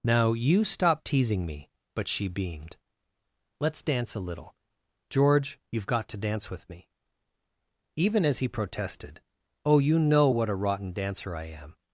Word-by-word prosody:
"Now, 115 -1 +4
you 145 - +3
stop 170 -6 +2
teasing 115 - +1
me!" 75 -3 -10 0.2
But - - -4
she 100 - +1
beamed. 85 -4 -7 0.8
"Let's 155 0 -1
dance 125 -7 -2
a - - -4
little. 90 -2 -9 0.5
George, 145 +1 +3
you've 115 -3 -4
got 115 0 -1
to - - -6
dance 105 0 -4
with 90 -1 -11
me." 90 0 -16 1.1
Even 200 +3 +2
as 145 -4 +2
he 130 - 0
protested, 110 -5 -6 0.4
"Oh, 150 0 +7
you 155 +4 +3
know 150 -2 +5
what 115 -4 +1
a 100 - 0
rotten 100 -1 -3
dancer 100 -2 -5
I 80 0 -7
am!" 80 -1 -15
115 Hz, 160 wpm, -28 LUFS, 95-145 Hz, 1.1 s, Oh